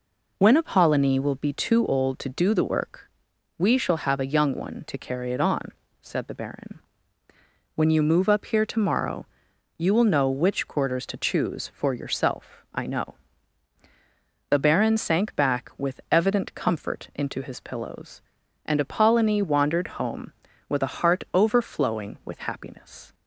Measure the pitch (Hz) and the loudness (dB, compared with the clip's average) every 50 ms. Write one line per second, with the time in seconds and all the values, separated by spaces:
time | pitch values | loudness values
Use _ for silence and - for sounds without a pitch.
0 | _ _ _ _ _ _ _ _ 190 214 247 320 320 - - 190 175 156 151 139 | _ _ _ _ _ _ _ _ 6 6 6 6 2 2 4 4 6 6 6 4
1 | 139 135 135 135 135 143 139 131 - 143 143 - - - 233 233 226 - 135 135 | 4 2 2 2 0 0 -2 0 -2 -4 -4 -4 0 2 2 2 2 2 0 0
2 | 131 131 131 - - 139 131 - 170 196 220 190 131 - - - - _ - - | 0 -2 -2 -4 -8 -8 -2 0 0 2 2 2 0 2 0 -2 -2 _ -10 -20
3 | - _ _ _ _ _ _ _ _ _ _ - 170 220 247 254 - - 170 156 | -20 _ _ _ _ _ _ _ _ _ _ 0 2 2 2 2 2 0 -2 0
4 | - 147 139 135 135 135 143 151 151 143 - - - - - - 156 - - - | 0 -2 0 0 0 0 2 2 2 2 0 -2 -6 -8 -10 -10 -10 -10 -10 -10
5 | - - 127 127 123 123 123 127 151 190 160 - - - - _ _ _ _ _ | -6 -6 -6 -4 -4 -4 -2 0 0 0 0 -2 -4 -10 -16 _ _ _ _ _
6 | _ - - 135 120 - - - 113 110 - - - - - - _ _ _ _ | _ -8 -6 -6 -6 -6 -8 -8 -8 -10 -10 -14 -16 -16 -16 -18 _ _ _ _
7 | _ _ _ _ _ _ _ _ _ _ _ _ _ _ _ - 156 160 160 156 | _ _ _ _ _ _ _ _ _ _ _ _ _ _ _ 0 2 4 4 4
8 | 151 151 160 175 190 208 208 208 - - - 214 220 - - 226 208 175 - - | 4 4 4 2 4 2 2 0 0 -2 0 0 0 0 0 0 0 2 0 0
9 | - - - - - _ _ _ _ _ _ _ _ _ _ - 165 185 208 233 | -2 -2 -6 -8 -10 _ _ _ _ _ _ _ _ _ _ -2 0 2 2 4
10 | 240 220 165 143 135 135 135 135 160 196 - - - - - 147 139 127 127 127 | 4 4 4 2 2 2 0 2 0 0 0 -2 -8 -4 -2 -2 -2 0 -2 -4
11 | - - - - - - - 156 127 98 - - - - _ - - 139 127 117 | -6 -8 -10 -6 -4 -2 0 0 0 0 -2 -6 -10 -12 _ -2 -2 -2 -2 -2
12 | - - - - - 139 - - - - - - _ _ - 135 123 - 135 131 | -6 -8 -4 0 0 0 0 -2 -10 -20 -20 -20 _ _ -6 -6 -4 -2 -2 -4
13 | - - - _ _ _ _ _ _ _ _ _ _ _ _ _ - _ _ _ | -4 -4 -10 _ _ _ _ _ _ _ _ _ _ _ _ _ -20 _ _ _
14 | _ _ _ _ _ _ _ _ _ _ 143 139 143 151 156 185 220 220 220 220 | _ _ _ _ _ _ _ _ _ _ -2 2 4 2 4 4 2 2 0 -2
15 | - - 165 170 214 - _ - 143 135 123 123 - - - - 139 135 131 - | 0 0 0 0 0 -2 _ 0 0 0 0 -2 -4 -12 -10 -6 -6 -6 -6 -8
16 | _ _ - 165 165 196 208 202 - - _ - - 190 175 - - - - - | _ _ 2 2 2 2 0 0 -4 -4 _ -4 -2 -2 -2 -2 -4 -8 -8 -8
17 | - - _ - 139 139 - 135 135 - 123 - _ - 131 120 110 - - - | -10 -12 _ -6 -6 -4 -4 -8 -8 -8 -12 -12 _ -8 -8 -6 -6 -8 -10 -12
18 | - - - - _ _ _ _ _ _ _ _ _ - 151 147 143 _ - - | -14 -16 -20 -20 _ _ _ _ _ _ _ _ _ -2 0 0 0 _ 0 2
19 | 214 220 233 233 226 214 208 208 202 156 147 143 143 151 160 170 185 - - - | 4 4 4 4 2 2 0 0 0 0 2 2 2 2 0 -2 -4 -6 -6 -6
20 | 127 120 - - - - _ _ _ _ _ _ _ _ 147 139 139 - - - | -4 -4 -4 -8 -10 -14 _ _ _ _ _ _ _ _ -2 -2 -2 -4 -2 0
21 | - 170 180 185 - _ - 180 208 214 - 240 233 - - - 139 117 110 110 | 2 2 2 2 -2 _ 2 2 2 4 2 0 0 -2 -2 0 0 0 0 -2
22 | 104 101 - - _ - - - - - 107 - - - - - - - - - | -6 -8 -10 -10 _ -10 -10 -8 -6 -8 -8 -8 -10 -16 -16 -18 -20 -20 -20 -20
23 | - - _ _ _ | -20 -20 _ _ _